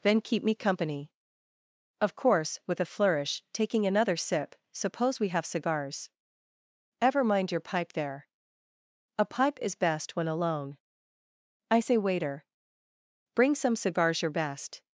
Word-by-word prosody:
"Then 210 +2 +5
keep 215 -2 -1
me 220 0 +2
company." 165 -8 -2 0.9
"Of 210 -3 +1
course," 175 -11 +2
with 180 0 -3
a 180 - +1
flourish, 165 -5 +1
taking 220 -1 +1
another 195 -2 +3
sip - - -2 0.2
"suppose 255 +2 -1
we 210 -2 +1
have 170 -3 -1
cigars. 155 -4 -3 0.9
Ever 265 +3 +4
mind 195 -5 +2
your 170 -2 -1
pipe 175 0 -4
there; 145 -3 -5 0.9
a 210 - +5
pipe 270 +6 0
is 195 -3 -3
best 165 -5 -1
when 170 -2 -1
alone. 155 -4 -3 0.9
I 225 +1 +6
say, 235 +1 +3
waiter, 175 -8 -1 0.9
bring 260 +5 +6
some 260 -4 +1
cigars 170 -6 +1
your 165 -2 -1
best." 145 -3 -5
185 Hz, 140 wpm, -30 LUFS, 160-220 Hz, 0.9 s, I